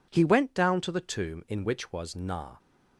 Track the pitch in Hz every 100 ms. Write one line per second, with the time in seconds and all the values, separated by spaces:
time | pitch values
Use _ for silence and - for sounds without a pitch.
0 | _ 170 160 233 269 - 180 185 180 175
1 | - - 82 80 - 107 98 127 - 87
2 | 82 90 92 87 67 62 _ _ _